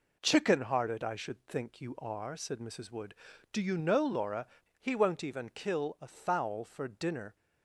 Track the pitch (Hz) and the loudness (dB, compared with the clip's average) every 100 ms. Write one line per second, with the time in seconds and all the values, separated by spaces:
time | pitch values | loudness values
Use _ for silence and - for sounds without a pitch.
0 | _ _ - 302 294 160 113 127 117 113 | _ _ 4 6 8 4 4 2 2 -2
1 | 117 110 - 127 - 143 117 - 123 - | -4 -4 -6 -8 -4 -4 -4 -8 -10 -8
2 | 117 107 113 160 - 127 117 - 107 117 | -6 -6 -6 -8 -8 -6 -8 -10 -10 -8
3 | 104 - - - _ 214 190 185 156 233 | -8 -14 -20 -20 _ -2 0 0 4 4
4 | 302 156 104 107 127 - _ _ - 240 | 4 0 0 -2 -6 -16 _ _ -4 4
5 | 202 170 143 127 117 - 208 170 147 - | 4 4 -4 -6 -8 -6 -2 0 -2 -6
6 | 139 - - 180 117 104 117 - 131 104 | -16 -6 0 2 0 -4 -8 -8 -8 -2
7 | 165 151 104 _ _ _ | -2 -2 -8 _ _ _